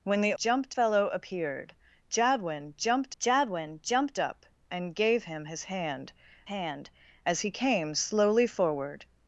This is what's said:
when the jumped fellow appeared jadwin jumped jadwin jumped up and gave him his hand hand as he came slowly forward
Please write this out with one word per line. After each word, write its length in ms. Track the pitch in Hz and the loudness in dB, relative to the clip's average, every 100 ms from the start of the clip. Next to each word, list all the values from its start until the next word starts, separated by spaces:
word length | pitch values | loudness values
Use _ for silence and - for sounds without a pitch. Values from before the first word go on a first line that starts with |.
when 180 | 196 202 | 2 2
the 120 | 208 - | 2 0
jumped 400 | 226 254 262 | 0 0 0
fellow 380 | - 226 208 202 | 0 2 4 2
appeared 640 | 185 - 180 156 135 139 _ _ _ _ | -4 -6 -6 -4 -6 -12 _ _ _ _
jadwin 680 | 214 240 262 170 151 147 - | 2 2 2 -2 -6 -10 -6
jumped 400 | 220 254 262 - | 0 0 -2 -4
jadwin 640 | 233 262 262 175 156 156 | 2 2 2 -2 -6 -10
jumped 380 | - 247 285 - | -2 0 0 -2
up 260 | 143 - _ _ _ | -4 -4 _ _ _
and 240 | 180 180 | -6 -6
gave 300 | 165 220 233 | 0 2 2
him 220 | 180 156 151 | -2 -10 -8
his 180 | 160 | -10
hand 480 | - 185 160 131 135 _ - - | -8 -4 -4 -6 -10 _ -20 -20
hand 460 | - 202 165 143 - _ - _ - | -10 -6 -6 -8 -12 _ -20 _ -2
as 160 | 170 | 0
he 80 | 208 | -2
came 440 | - 269 214 151 | 0 2 2 0
slowly 520 | 151 - 214 208 220 240 | -4 0 4 6 6 4
forward 580 | - 170 147 139 147 - _ | 4 2 2 -4 -10 -20 _